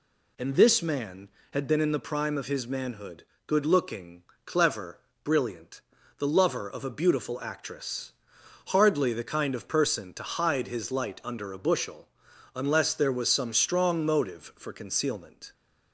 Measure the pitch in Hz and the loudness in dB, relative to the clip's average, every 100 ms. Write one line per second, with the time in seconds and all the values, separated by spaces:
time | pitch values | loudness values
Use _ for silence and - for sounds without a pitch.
0 | _ _ _ - 131 139 233 - 165 143 | _ _ _ -6 -2 6 6 6 0 -2
1 | 104 95 101 _ _ 139 135 151 151 147 | -4 -10 -16 _ _ -4 0 2 2 0
2 | - 147 151 147 123 139 117 135 131 104 | -2 -4 -2 -2 -2 -4 -4 -6 -6 -8
3 | 101 82 - _ - 151 147 180 - 104 | -12 -12 -20 _ 0 0 4 2 2 -10
4 | 87 87 _ _ - 175 165 110 90 - | -10 -18 _ _ -4 2 2 2 -10 -12
5 | _ _ - 156 120 85 82 - _ _ | _ _ 0 2 2 -6 -18 -20 _ _
6 | _ _ 143 160 185 123 101 123 131 110 | _ _ 2 4 4 0 -8 -8 -8 2
7 | 175 135 - 123 117 98 - 82 - - | 2 2 -2 -6 -6 -10 -12 -10 -10 -10
8 | - _ _ - - - - 190 208 147 | -12 _ _ -20 -20 -20 0 4 6 6
9 | 131 113 117 151 143 123 - 156 151 - | 0 0 -2 -2 0 -2 0 2 2 0
10 | 92 - 107 - 170 139 117 120 104 131 | -6 -10 -8 -2 0 0 -2 -4 -2 -2
11 | 117 92 123 120 101 95 135 170 - 78 | -4 -6 -8 -6 -8 -2 0 0 -2 -10
12 | - _ _ - - 127 139 156 147 - | -20 _ _ -20 -12 -4 2 2 2 0
13 | 139 123 117 - 120 113 - 180 180 170 | 0 2 0 0 0 -2 0 2 2 2
14 | 156 156 107 85 - _ - - 104 - | 2 2 0 -6 -16 _ -14 -10 -6 -2
15 | 139 107 82 - - _ _ _ _ | -2 -4 -10 -20 -20 _ _ _ _